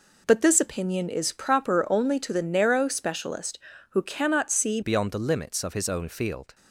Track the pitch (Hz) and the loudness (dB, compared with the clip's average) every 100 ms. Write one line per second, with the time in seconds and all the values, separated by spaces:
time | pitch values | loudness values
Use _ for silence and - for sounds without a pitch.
0 | _ _ - 226 320 320 285 - 185 185 | _ _ 2 6 6 4 0 -4 -2 -2
1 | 180 - 160 - - 269 262 175 - 196 | -2 -4 -4 -6 0 2 4 2 2 2
2 | 254 277 - 180 170 180 220 247 269 - | 2 0 0 -2 0 2 4 2 0 -2
3 | 165 165 - - - - - - _ 196 | -4 -4 -8 -6 -8 -10 -20 -20 _ -2
4 | - - 294 302 - - 220 220 214 110 | -2 -2 0 0 0 -2 0 -2 0 0
5 | 101 104 120 147 80 - 92 104 98 90 | 0 -2 0 -2 -2 -6 -4 -4 -2 -2
6 | 85 - 117 67 65 - _ | -4 -4 -4 -4 -12 -20 _